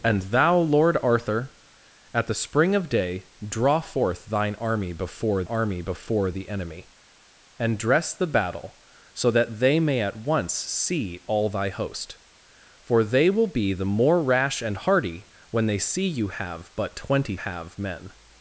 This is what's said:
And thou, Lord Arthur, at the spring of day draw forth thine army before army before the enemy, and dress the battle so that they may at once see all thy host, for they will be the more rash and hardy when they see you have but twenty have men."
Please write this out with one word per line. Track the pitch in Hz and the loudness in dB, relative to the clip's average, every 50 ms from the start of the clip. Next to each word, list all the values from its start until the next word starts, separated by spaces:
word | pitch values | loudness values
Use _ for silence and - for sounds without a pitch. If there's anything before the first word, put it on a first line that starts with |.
| - | 2
And | 117 107 98 92 | 2 2 2 0
thou, | 95 113 123 147 170 180 | 0 2 4 4 4 4
Lord | 180 170 156 147 147 156 170 160 - - | 4 4 4 4 4 4 4 2 2 4
Arthur, | 127 120 117 - - 107 113 131 139 - - _ _ _ _ _ - - - - - - | 4 2 2 2 0 -2 -2 -4 -6 -14 -20 _ _ _ _ _ -20 -20 -20 -20 -4 -4
at | 117 113 | -2 -2
the | - 107 | -2 -4
spring | - - - - 143 165 185 202 | -4 -6 -2 2 2 4 4 2
of | 202 175 143 | 0 0 2
day | 127 107 92 90 90 98 - - _ - 104 | 0 0 0 0 -4 -6 -8 -12 _ -12 -10
draw | 104 - 113 120 139 147 165 | -8 -2 0 2 4 2 2
forth | 151 - - 135 120 92 87 - - | 0 -4 -2 0 0 0 0 -4 -6
thine | 101 107 104 104 104 104 | -4 -2 0 0 -2 -2
army | - 113 113 113 107 98 87 87 | -4 -2 -2 -2 -2 -2 -4 -4
before | 82 95 87 - - - 110 101 95 90 | -6 -6 -8 -6 -4 -2 0 0 0 0
army | - 117 113 113 104 95 90 | -2 0 0 0 0 -2 -2
before | 85 85 90 - - - 113 107 98 92 | -4 -6 -6 -6 -4 0 0 2 2 0
the | 85 95 98 - | -2 -4 -6 -6
enemy, | 104 98 90 82 80 90 - - _ _ _ _ _ _ _ _ _ _ _ _ _ - | -6 -6 -6 -6 -10 -14 -16 -20 _ _ _ _ _ _ _ _ _ _ _ _ _ -2
and | 120 113 113 | 0 0 0
dress | 101 107 113 131 160 165 - - | 0 2 2 2 2 2 -2 -4
the | - 180 | -4 -4
battle | 160 139 113 95 90 87 87 - 92 - _ _ _ - - - - _ | 0 2 0 0 0 -6 -8 -12 -12 -16 _ _ _ -20 -20 -20 -18 _
so | - - 120 | 0 0 4
that | 110 117 117 113 113 104 | 4 4 2 2 0 2
they | 123 131 147 165 | 2 4 4 4
may | 160 151 139 123 | 2 2 2 0
at | 104 101 95 | 0 -2 -4
once | 110 110 139 160 143 92 85 - | -4 -4 0 0 0 0 -2 -6
see | - - - - - - - 185 160 117 90 85 87 - | -6 -6 -6 -6 -4 -4 -2 -2 -4 -4 -4 -8 -10 -6
all | - 107 107 107 107 | -2 0 0 0 0
thy | 101 98 98 101 | -2 -2 -4 -4
host, | - - 101 76 - - - - - - _ _ _ _ _ _ - - - - - - | -4 -4 -6 -6 -6 -10 -12 -12 -16 -20 _ _ _ _ _ _ -20 -20 -20 -20 -20 -20
for | - - 120 113 113 | -2 2 4 4 4
they | 104 117 131 156 180 | 4 4 4 4 4
will | 196 220 226 | 4 2 0
be | 196 - 123 104 98 95 | 0 0 -2 0 0 0
the | 90 95 | 0 0
more | 98 101 107 120 147 170 175 | 0 2 4 4 4 4 2
rash | 151 127 127 127 135 139 - - | 2 2 2 2 2 -2 -4 -4
and | 123 110 101 | -4 -6 -6
hardy | - - 185 196 185 123 90 82 87 - - - - - - | -2 0 2 2 2 2 -2 -8 -10 -16 -20 -20 -20 -14 -4
when | - 117 113 | 0 0 2
they | 107 104 | 2 0
see | 98 - - - 185 190 | 0 -2 -4 -2 -2 -2
you | 190 160 123 107 95 | -2 -2 -2 -4 -4
have | - - 101 90 85 82 85 - _ | -4 -6 -8 -8 -8 -10 -12 -10 _
but | - 101 - - | -6 -6 -6 -6
twenty | - - - 139 139 143 - 95 | -12 -4 0 0 0 0 -2 -6
have | 85 - 101 90 87 82 85 - - | -6 -6 -8 -8 -8 -12 -12 -8 -8
men." | 98 95 87 - - 98 - - - - - _ | -6 -6 -6 -10 -12 -18 -20 -20 -20 -20 -20 _